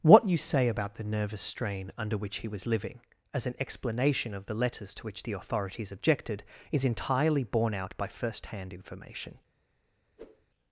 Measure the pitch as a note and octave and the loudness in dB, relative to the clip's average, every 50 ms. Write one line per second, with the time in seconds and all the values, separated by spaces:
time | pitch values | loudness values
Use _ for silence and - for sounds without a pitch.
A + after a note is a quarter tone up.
0 | - D#3 F3 A3+ - F#3+ F3+ D3+ - - - C#3 B2+ A#2+ G#2+ A2 G2+ G2+ - - | 12 12 10 10 10 6 0 2 2 2 2 2 2 2 0 -2 -4 -4 -6 -6
1 | G#2 G#2+ G#2+ G#2+ G#2 G#2 A2 G2+ - - - - B2 G#2 G2+ F#2+ F#2+ G2+ - - | -4 -2 0 0 0 -2 -2 -2 -2 -2 -2 -2 -4 -4 -4 -6 -8 -10 -8 -6
2 | A2 G#2+ G#2+ G2+ G2+ G2 - - - A2 G#2 F#2+ - A#2 A2+ G#2+ A2+ - - - | -4 -2 -2 -2 -2 -4 -6 -6 -6 -6 -6 -4 0 0 0 0 0 -6 -10 -12
3 | - _ _ _ _ _ - C3+ - B2+ - - C3 - - - - A#2+ A2 A#2 | -20 _ _ _ _ _ -4 -2 -2 -2 -2 -4 -6 -6 -6 -4 -4 -4 0 2
4 | C3 D3 C3+ - - A#2 G#2 G2 F#2+ - G#2+ A2 B2 B2 - - G#2 - - - | 2 2 2 2 -2 -4 -6 -8 -6 -6 -2 0 0 -2 -2 -6 -10 -10 -10 -8
5 | - A2+ F#2+ - - A#2+ G2+ F#2 - - B2+ G#2+ G2 F#2 - - G#2+ - G2+ - | -8 -8 -8 -6 -6 -6 -6 -6 -4 -4 -2 -2 -2 -4 -6 -8 -8 -8 -8 0
6 | - D#3+ D3 - - - G#2+ G2+ - - - - - - - C#3 C3+ B2+ A2+ - | 2 2 2 2 0 -6 -6 -6 -8 -16 -20 -20 -8 -2 0 2 2 2 0 -2
7 | - - C3+ B2+ D3 D#3+ D#3 C#3+ B2 - - A2+ A2+ A2+ G#2+ G2 F#2+ F#2 - - | -2 0 2 2 4 2 2 2 0 0 0 0 2 2 0 -4 -6 -6 -6 -6
8 | G2+ F#2 - - - A#2 G#2+ - - - - G2+ F#2 F#2+ F#2 F2+ - - F#2+ F#2+ | -6 -6 -4 -4 -4 -4 -4 -6 -8 -6 -8 -8 -8 -10 -10 -12 -12 -12 -14 -12
9 | - - - - - - - - _ _ _ _ _ _ _ _ _ _ _ _ | -12 -12 -12 -10 -10 -12 -14 -18 _ _ _ _ _ _ _ _ _ _ _ _
10 | _ _ _ - - - - _ _ _ _ _ _ _ | _ _ _ -20 -20 -20 -20 _ _ _ _ _ _ _